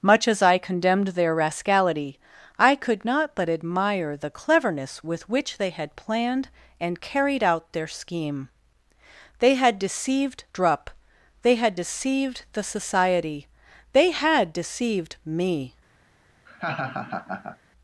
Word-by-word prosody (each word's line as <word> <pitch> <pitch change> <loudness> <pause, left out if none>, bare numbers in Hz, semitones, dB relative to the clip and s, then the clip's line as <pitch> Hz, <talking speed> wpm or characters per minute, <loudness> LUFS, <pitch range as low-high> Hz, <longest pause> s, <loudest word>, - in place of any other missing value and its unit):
Much 215 +4 +6
as 215 -3 +2
I 180 -1 +8
condemned 185 +2 +1
their 175 -3 +1
rascality, 155 -3 +1 0.4
I 250 +5 +8
could 230 -6 -3
not 295 +5 0
but 180 -3 -1
admire 170 -1 -1
the 150 +1 -7
cleverness 185 - 0
with 165 +3 -7
which 265 +3 -2
they 195 -4 -1
had 155 -4 -9
planned 240 +4 -2 0.3
and 170 0 -4
carried 280 -1 0
out 165 -1 +1
their 160 -1 -4
scheme. 145 -5 -7 0.9
They 255 +3 +6
had 245 -4 +4
deceived 265 +8 -2
Drupp, - - +1 0.5
they 245 +1 +6
had 225 -5 +1
deceived 265 +9 -3
the 210 - -4
society, 180 -7 0 0.5
they 295 +7 +7
had 300 - +3
deceived 180 +1 -4
me. 160 -4 -3
190 Hz, 120 wpm, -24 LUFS, 165-245 Hz, 0.9 s, I